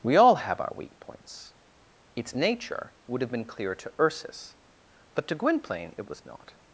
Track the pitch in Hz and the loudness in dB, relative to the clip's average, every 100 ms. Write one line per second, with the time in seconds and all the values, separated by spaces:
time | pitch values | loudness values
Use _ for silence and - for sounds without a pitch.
0 | 113 160 247 175 104 90 - - - - | 6 8 10 8 2 -4 -4 -6 -12 -14
1 | - - - - - - - - - - | -18 -18 -18 -18 -18 -20 -20 -20 -20 -20
2 | - - - 123 180 240 - - - - | -12 -8 -6 0 0 0 -6 -8 -10 -16
3 | - 123 123 120 113 - 98 92 - - | -6 -4 -2 -4 -6 -6 -4 -4 -8 2
4 | 156 - - - - - - - - - | 2 2 -12 -14 -18 -20 -20 -20 -20 -20
5 | - - - 156 262 330 - 87 85 - | -8 -8 -4 0 2 0 -2 -8 -8 -10
6 | 104 - - - - - - | -10 -12 -14 -18 -20 -20 -20